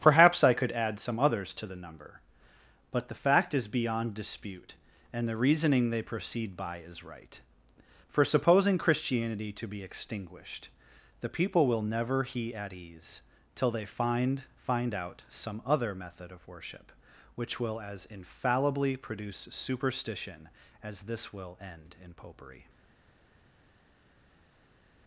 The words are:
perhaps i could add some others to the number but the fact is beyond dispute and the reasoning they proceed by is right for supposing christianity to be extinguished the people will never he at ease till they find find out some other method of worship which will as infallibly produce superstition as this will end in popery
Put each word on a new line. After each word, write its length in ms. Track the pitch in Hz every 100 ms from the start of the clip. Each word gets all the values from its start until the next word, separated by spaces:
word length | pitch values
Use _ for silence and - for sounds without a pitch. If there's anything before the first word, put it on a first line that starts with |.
perhaps 420 | 156 147 170 -
i 120 | 135
could 160 | 120 123
add 280 | 120 113 104
some 200 | - 113
others 340 | 143 110 92
to 140 | - 98
the 80 |
number 460 | 90 87 80 73 - _ _ - - _ _ _
but 180 | 123 -
the 80 |
fact 380 | 110 139 147 -
is 140 | 143 104
beyond 480 | 123 113 113 117
dispute 580 | 104 101 - 104 92 - - _ _ _
and 160 | 120 117
the 80 | 113
reasoning 540 | 127 156 160 131 120
they 100 | 113
proceed 560 | 110 110 - 117 110 90
by 240 | 90 87
is 220 | 85 85
right 360 | 82 69 - - - _ _ - - - _
for 160 | -
supposing 540 | 139 - - 185 196 185
christianity 760 | - 151 - 127 117 104 107
to 160 | 101 107
be 160 | 104
extinguished 880 | 95 - - 107 90 85 - - - _ - - _ _
the 80 | 117
people 400 | - 185 175 135
will 140 | 113
never 420 | 107 113 117 135
he 300 | 131 123 113
at 180 | 110 101
ease 500 | 92 87 82 - - _ _ _
till 160 | - 127
they 140 | 110
find 600 | 104 - 120 120 127 135 - _
find 380 | - 120 123
out 300 | 101 90 - -
some 340 | - - 104 -
other 280 | 147 117
method 380 | 95 90 - 90
of 160 | 110 -
worship 460 | 87 - - - - - - - -
which 240 | 117 -
will 180 | 117 110
as 280 | 104 101 -
infallibly 920 | 101 90 - 127 127 143 139 139 131
produce 540 | - 104 104 - -
superstition 960 | - - 131 135 - - 101 - 82 80 - - -
as 200 | 107 101
this 320 | 98 113 -
will 240 | 101 92 90
end 360 | 98 82 78 -
in 120 | 90
popery 500 | 85 87 - 67 65 - _ _ _ _ _ _ _ _ _ _ _ _ _ _ _ _ _ _ _ _ _ _ _